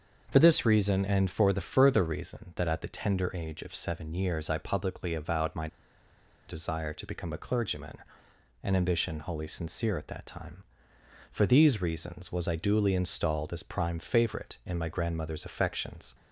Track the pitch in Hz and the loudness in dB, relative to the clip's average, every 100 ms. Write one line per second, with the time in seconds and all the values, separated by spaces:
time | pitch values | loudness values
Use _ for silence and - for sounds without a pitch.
0 | _ _ - 139 165 - 117 107 98 98 | _ _ 2 6 8 6 4 4 4 2
1 | 95 98 95 - 98 98 - - 139 120 | 2 2 2 4 4 2 0 4 6 4
2 | 82 80 80 - - - 85 80 - - | 0 -2 -6 -10 -10 -2 0 0 -4 -4
3 | 104 95 90 90 80 78 - - - 85 | 0 0 0 -2 -6 -8 -6 -4 -4 -4
4 | 80 85 95 80 78 80 - 98 92 - | -4 -2 0 0 0 -2 -2 -2 -2 -4
5 | 87 80 76 82 80 82 80 _ _ _ | -4 -4 -2 -2 -2 -2 -6 _ _ _
6 | _ _ _ _ - 80 - 80 78 - | _ _ _ _ -10 -6 -4 -4 -4 -6
7 | - 87 85 78 - 123 110 78 73 - | -10 -8 -6 -6 -4 -2 -2 -6 -8 -14
8 | - - _ _ _ _ - 95 90 87 | -20 -20 _ _ _ _ 0 2 2 0
9 | - 78 76 80 78 - 82 - 113 85 | -2 -4 -4 -6 -4 -4 -4 -2 -2 -2
10 | - - - - 80 87 - _ _ _ | -6 -10 -10 -12 -12 -14 -20 _ _ _
11 | _ - - - 98 131 156 107 87 82 | _ -20 -16 0 6 8 6 4 0 -2
12 | 82 - 85 90 85 82 101 107 101 92 | -6 -8 -4 -2 0 0 2 4 4 2
13 | 92 - 82 78 78 85 - - 85 85 | 0 0 0 0 -2 -6 -4 -2 -2 -2
14 | - 120 117 - - - - 85 82 - | 0 2 2 -2 -10 -14 -4 -2 -2 -2
15 | 85 82 80 80 - - 92 - - 82 | -2 -2 -4 -6 -8 -2 -2 -2 -10 -10
16 | - - _ | -14 -14 _